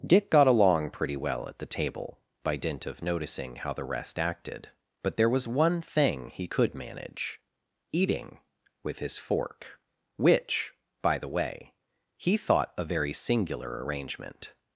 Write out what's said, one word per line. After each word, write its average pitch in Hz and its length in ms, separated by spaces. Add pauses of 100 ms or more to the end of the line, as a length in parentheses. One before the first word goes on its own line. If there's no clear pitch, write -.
Dick 202 240
got 147 180
along 92 420
pretty 71 260
well 69 320
at - 120
the 73 60
table - 540 (240)
by 76 120
dint 73 300
of 67 160
noticing 76 560
how 69 160
the 69 100
rest 64 340
acted, 82 520 (340)
but - 140
there 113 120
was 123 180
one 160 340
thing 120 480
he - 180
could - 280
manage, - 680 (500)
eating 104 480 (440)
with 76 160
his 73 200
fork, - 600 (360)
which, - 560 (280)
by 76 180
the 71 80
way, 73 460 (440)
he 196 200
thought - 400
a 87 80
very 78 280
singular 64 720
arrangement. 69 680 (220)